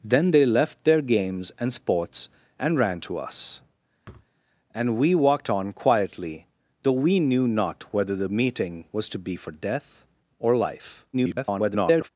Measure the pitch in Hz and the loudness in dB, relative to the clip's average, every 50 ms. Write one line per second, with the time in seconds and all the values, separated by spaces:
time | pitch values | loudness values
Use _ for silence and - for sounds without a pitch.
0 | - 107 123 135 175 185 160 147 139 123 110 117 151 156 - _ _ 156 160 156 | 0 2 2 2 4 4 4 4 4 6 4 2 2 0 -4 _ _ 4 4 4
1 | 143 123 117 101 95 95 92 92 92 - - - 120 120 120 - _ - 95 87 | 2 2 0 0 2 -2 -4 -6 -8 -10 -8 -6 -6 -6 -6 -4 _ 0 0 0
2 | 85 - - - - - _ _ _ _ _ _ 127 156 170 139 117 98 90 87 | -2 -4 -10 -12 -12 -12 _ _ _ _ _ _ -4 -2 0 0 0 0 -2 -6
3 | - - 92 78 67 - - - - - - - _ _ _ _ _ _ _ _ | -8 -8 -8 -8 -8 -8 -10 -10 -10 -12 -14 -18 _ _ _ _ _ _ _ _
4 | _ - - - _ _ _ _ _ _ _ _ _ _ _ 113 120 123 113 113 | _ -20 -20 -20 _ _ _ _ _ _ _ _ _ _ _ -4 -2 -2 0 0
5 | 139 170 185 170 139 139 143 143 _ - 107 98 95 101 - - - 135 120 107 | 2 2 2 4 4 2 2 0 _ -2 -2 -2 -2 -4 -8 0 2 2 4 4
6 | 98 92 - - 90 82 78 80 _ _ _ _ _ _ _ _ - 135 131 131 | 2 -2 -4 -10 -10 -10 -10 -12 _ _ _ _ _ _ _ _ 0 0 2 2
7 | 139 170 196 190 160 135 127 127 127 123 110 107 98 85 82 _ - - - 101 | 2 2 2 4 2 2 2 2 2 2 2 0 0 -2 -4 _ -14 -4 -2 -2
8 | 101 95 98 95 98 92 101 110 127 127 120 - 101 87 85 82 85 _ - 110 | 0 0 -2 -2 -2 -2 0 0 0 0 0 -4 -6 -6 -6 -12 -14 _ -6 -6
9 | 107 - - 101 87 95 90 85 - - 80 80 - 98 113 143 - - - - | -6 -6 -8 -10 -8 -8 -8 -8 -10 -14 -14 -8 -6 -6 -6 -6 -8 -12 -20 -20
10 | _ _ _ _ _ _ _ _ 117 117 123 120 101 76 - - - - - - | _ _ _ _ _ _ _ _ 0 2 2 2 2 -2 -4 -10 -18 -20 -20 -20
11 | _ _ - 127 127 123 113 127 135 - 101 98 107 104 98 208 95 85 165 165 | _ _ -2 -2 0 0 -2 -4 -4 -4 0 0 0 0 2 0 2 2 2 2
12 | 160 - _ | 0 -4 _